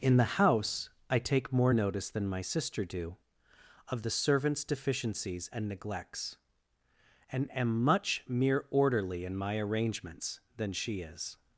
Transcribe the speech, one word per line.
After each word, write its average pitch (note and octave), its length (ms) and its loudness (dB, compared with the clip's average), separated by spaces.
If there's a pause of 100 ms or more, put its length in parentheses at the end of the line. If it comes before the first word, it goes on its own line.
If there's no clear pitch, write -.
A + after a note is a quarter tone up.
In B2+ 160 6
the B2 60 8
house A#2+ 640 2 (220)
I B2+ 80 4
take C3 340 0
more B2 220 6
notice G2+ 360 2
than G2+ 200 -2
my F#2+ 120 -2
sister - 440 -4
do F2 320 -6 (720)
of A#2+ 140 -6
the A2+ 80 -4
servants' C#3+ 520 0
deficiencies A2 880 -4
and A2 180 -4
neglects, - 680 -8 (960)
and C3+ 240 -2
am A#2 260 2
much - 460 2
mere C3+ 440 2
orderly G#2+ 520 2
in F#2 120 -4
my G2+ 220 -2
arrangements G#2+ 840 -2 (180)
than G#2 140 -2
she G2 300 -4
is." D#2+ 360 -12 (200)